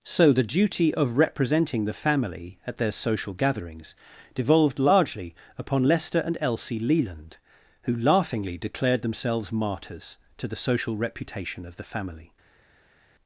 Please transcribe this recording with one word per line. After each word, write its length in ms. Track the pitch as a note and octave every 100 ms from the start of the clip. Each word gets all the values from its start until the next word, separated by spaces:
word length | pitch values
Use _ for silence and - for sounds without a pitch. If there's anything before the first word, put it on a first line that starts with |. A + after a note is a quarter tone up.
So 300 | - - D#3+
the 100 | B2+
duty 500 | A2 D3 G#3 - E3
of 220 | D#3+ C3+ A#2+
representing 680 | D3+ - B2+ D#3 E3 A#2
the 80 | G#2
family 640 | - D3+ D3 G#2+ E2+ F2 F#2
at 120 | - -
their 140 | A2+
social 420 | - A#2 A2 -
gatherings 640 | F#2 C3+ A2 E2+ D#2+ - - - - -
devolved 460 | - A#2+ D#3+ D3+ -
largely 560 | C3+ G3 D#3+ G#2+ F2 - - -
upon 320 | - C#3 C3
Lester 320 | E3 - E3+
and 180 | - E3+
Elsie 400 | C#3 A2+ - A2+
Leland, 580 | A#2 E3 G#2+ D#2+ D#2 - _ _ _ _
who 120 | -
laughingly 640 | A#2+ A#2+ F#3+ E3+ A2+ F#2+ F2
declared 440 | G#2+ - B2+ B2
themselves 500 | A#2 A2 A#2+ A#2 G#2
martyrs 680 | A2 G#2+ F#2 - E2 - - _ -
to 100 | A2+
the 80 |
social 400 | G#2+ - B2 -
reputation 720 | G#2+ A#2 - - - F2+ -
of 120 | F2 -
the 60 |
family. 480 | - A2 F#2+ D#2+ E2 _ _ _ _ _ _ _ _ _